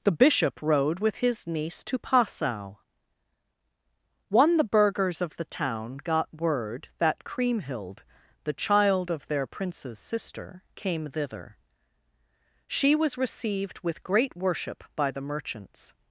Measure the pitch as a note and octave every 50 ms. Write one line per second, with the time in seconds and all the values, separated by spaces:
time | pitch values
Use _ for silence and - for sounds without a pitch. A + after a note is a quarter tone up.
0 | _ - E3 - B3+ D4+ - - F3 C#3 _ - D3+ D3+ D3+ C#3+ C#3 D3 E3+ F3+
1 | G#3 A3 - - B3 B3 A#3 - - E3+ E3 D#3 D3+ E3 - - - - - B3
2 | - - - B3+ A3+ - - - D#3+ C3 A2+ G#2 G2+ G2 G#2 _ _ _ _ _
3 | _ _ _ _ _ _ _ _ _ _ _ _ _ _ _ _ _ _ _ _
4 | _ _ _ _ _ _ F#3+ A3 C#4+ E4 F4 D#4+ C#4 G3+ - G#3+ G#3 G3+ F#3+ -
5 | G3 F#3 E3+ - F#3 D#3 - - E3 _ - - D#3+ C3+ A#2 A2 A2 A#2 C3 -
6 | _ - D#3+ D#3+ - _ - D3 E3 E3 D3+ B2+ A2 G#2+ A2+ C#3+ - - _ _
7 | E3+ D#3+ - _ - - - - B3 B3 A#3+ A3 C#3+ B2+ C3+ A2 G2 F#2 G2 -
8 | _ _ _ _ _ _ _ _ _ D3+ D3 - - - G#3 G#3 G#3 G3+ G3 F#3
9 | F3+ E3+ E3+ D3 - - D3+ C#3+ C3+ - - - - F#3 - - - B2+ A2+ -
10 | - - - A3+ - - - A2+ - - - F#3 _ _ _ - - G3 E3+ D#3+
11 | D#3 D3 C3+ D#3 D3 C3 A2+ F#2+ - - - _ _ _ _ _ _ _ _ _
12 | _ _ _ _ _ _ _ _ _ _ _ _ _ _ - - - C#4 D4+ D4+
13 | D#4+ D4 - B3 C4 - - - - G#3+ G3+ G3 G3 F#3 - - - E3+ D#3+ -
14 | _ - F#3 A3 C#4 - - F3 F#3 F#3+ D#3+ - - - - _ - _ _ -
15 | D3 C3+ C3+ C#3 C#3 C#3+ D3 D3+ - - - G#2+ G2+ - _ - - - _ _
16 | _ _